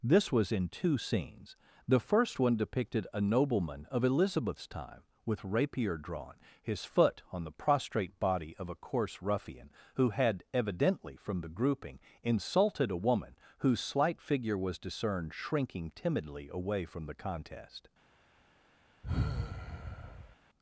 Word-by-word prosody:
This 180 - +6
was 110 -8 +3
in 95 -5 +1
two 155 - +1
scenes; 115 - -4 0.3
the 130 +1 +7
first 215 - +3
one 120 -2 +5
depicted 110 -1 -1
a 105 - -1
nobleman 100 - +2
of 125 -1 0
Elizabeth's 160 +10 +2
time, - - -11 0.2
with 110 -3 -2
rapier 110 - 0
drawn, 75 - -9 0.2
his - - -4
foot - - +5
on 90 -2 -5
the 80 - -9
prostrate 110 - +1
body 85 -4 0
of 95 - -7
a 90 - -7
coarse 85 - -3
ruffian 100 +1 -3 0.3
who 130 -3 +4
had 115 -6 +2
evidently, 105 -8 +1
from 95 -4 -4
the 85 - -9
grouping, 130 - -1 0.2
insulted 125 - +3
a 90 +1 -3
woman 125 +1 +2 0.2
whose 125 -5 +3
slight 150 +4 +1
figure 125 -9 0
was 95 -2 -3
discerned 90 -3 -3
shrinking 95 - -3
timidly 75 - -3
away 95 +3 -3
from 80 -1 -10
the 75 - -9
contest. 85 -6 -9
105 Hz, 135 wpm, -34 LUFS, 90-130 Hz, 0.3 s, the